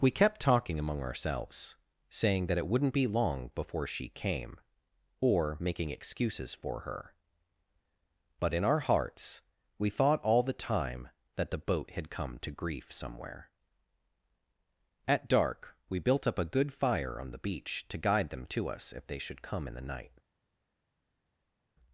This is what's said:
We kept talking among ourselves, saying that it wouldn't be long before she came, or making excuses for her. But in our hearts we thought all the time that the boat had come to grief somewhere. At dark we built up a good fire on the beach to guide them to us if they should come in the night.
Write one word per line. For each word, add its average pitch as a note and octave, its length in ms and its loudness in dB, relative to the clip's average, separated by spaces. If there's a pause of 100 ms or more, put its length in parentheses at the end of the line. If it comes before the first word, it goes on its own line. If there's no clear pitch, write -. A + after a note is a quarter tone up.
We C3 80 6
kept G#3 300 4
talking A#2+ 400 4
among D2+ 240 -2
ourselves, B1 720 -4 (340)
saying G2 380 2
that E2+ 100 2
it D#2+ 100 0
wouldn't B2+ 280 2
be C3+ 100 4
long F2+ 480 0
before D#2 320 -4
she B1+ 240 -6
came, C2 500 -4 (600)
or E2 400 4
making E2+ 300 0
excuses - 680 -2
for A#1+ 260 -6
her. - 340 -10 (1200)
But E2+ 140 0
in F2 100 0
our C3+ 160 2
hearts - 600 0 (360)
we G#2 120 0
thought C#3+ 340 2
all A#2 200 4
the B2+ 240 -4
time B1+ 420 -2 (260)
that E2+ 160 -2
the D#2+ 140 -6
boat E2+ 260 0
had E2 180 -6
come C2 300 -6
to - 120 -8
grief D2+ 420 -4
somewhere. - 580 -6 (1500)
At C#3 220 2
dark E2+ 480 2 (140)
we F#2 100 0
built C3 300 2
up G2 100 -2
a E2 120 -2
good C#3 220 0
fire A2+ 460 0
on C3 120 -8
the - 140 -12
beach - 440 -4
to - 80 -6
guide G2+ 320 2
them B1+ 180 -8
to F#2 220 -2
us - 240 -4
if A#1+ 140 -10
they C#2 120 -6
should - 220 -8
come D#2+ 260 -4
in A1+ 80 -8
the B1 60 -8
night. C2 320 -8 (1800)